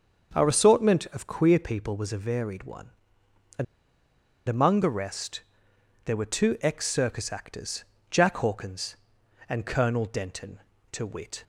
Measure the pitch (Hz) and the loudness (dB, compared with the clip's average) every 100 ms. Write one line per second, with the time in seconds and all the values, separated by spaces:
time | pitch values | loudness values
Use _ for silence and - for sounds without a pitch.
0 | _ _ _ - 151 - 208 233 214 175 | _ _ _ 2 2 6 6 8 6 2
1 | - - - - 160 170 - 110 107 104 | 0 -14 -12 2 4 4 2 -6 -4 -6
2 | 101 104 110 120 110 95 131 - 50 _ | -4 -6 -4 -4 -4 -8 -12 -16 -18 _
3 | _ _ _ _ _ - 123 _ _ _ | _ _ _ _ _ -10 -10 _ _ _
4 | _ _ _ _ - 117 147 208 180 104 | _ _ _ _ -4 2 4 4 2 0
5 | 98 - - - _ _ _ _ _ _ | -6 -8 -12 -12 _ _ _ _ _ _
6 | - 110 104 - 220 - 151 - - - | -6 -4 -4 2 2 2 -2 -2 -4 -2
7 | 123 - - 101 - - - - - _ | -2 -4 -8 -10 -12 -14 -10 -12 -14 _
8 | _ - 175 - 113 101 101 95 - - | _ 4 4 4 -2 -2 -12 -10 -12 -12
9 | _ _ _ _ - 120 104 135 120 117 | _ _ _ _ -8 -6 -2 0 2 0
10 | 107 110 92 - 101 95 _ _ _ - | -2 -4 -6 -10 -14 -18 _ _ _ -10
11 | 107 92 - - | -8 -8 -12 -14